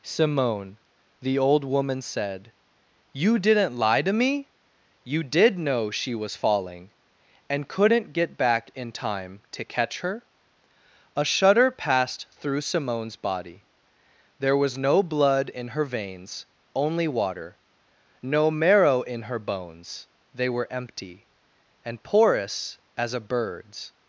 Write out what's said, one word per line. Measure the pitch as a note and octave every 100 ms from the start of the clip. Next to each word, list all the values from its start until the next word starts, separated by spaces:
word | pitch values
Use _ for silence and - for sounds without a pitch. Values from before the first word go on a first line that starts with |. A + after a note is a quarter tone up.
"Simone," | - - D#3 C#3+ B2+ G#2 G2 G2 _ _ _ _
the | C3 C3+
old | C3+ D3+
woman | C#3 C#3 C#3 C3
said. | - A#2+ G2+ F#2+ G#2+ _ _ _ _ _ _
"You | C3+ F#3 A#3
didn't | F#3+ G#3+ F3+ A#2+
lie | A2 A#2+
to | D#3+
me? | G#3+ B3+ C#4+ C4+ _ _ _ _ _
You | B2 D3+
did | C#3+ D3 A3+ F#3
know | D3+ B2 G#2+
she | - -
was | A2+ G#2+ -
falling, | A2+ G#2 F#2 F2 F#2 _ _ _ _ _ _
and | C#3+ D3
couldn't | - G3+ A#3 G3
get | D3+ E3+ -
back | B2+ A#2 -
in | C3+ A#2+
time | - A#2+ G2+ F#2 G2+ _
to | -
catch | A2+ - A#2 -
her?" | F3+ A3+ _ _ _ _ _ _ _ _ _ -
A |
shudder | D3 - F#3+ G3+ B3+
passed | - D#3 C3 B2+ - -
through | _ D3 C#3
Simone's | - E3+ C3+ A#2 A2+ -
body. | G2+ F#2 F2 F2+ _ _ _ _ _ _ _ _
There | C3+ C#3
was | C#3 B2
no | C3+ E3
blood | F3+ D3+ C#3 C3+ C3+
in | B2 A#2+
her | C3+
veins, | C#3+ A#2+ G2 F#2 F#2 - - _ _ C3+
only | D3+ E3 E3
water; | A#2+ G2 F2+ E2+ _ _ _ _ _ _ _
no | B2+ D3 D#3
marrow | D#3 E3 G3+ D#3+ B2+
in | B2 A#2+
her | G#2+ A#2+
bones, | G#2 G2 F2 E2 E2+ - - _ _
they | B2 B2+
were | A#2+ A#2+
empty, | B2+ B2 - F#2+ F2+ _ _ _ _ _ _
and | A#2+ A#2
porous | - G#3 A3 B2 G2 - - - _ -
as | A#2+
a | A#2+
bird's. | G#2+ B2 G#2+ F2 G#2 - - _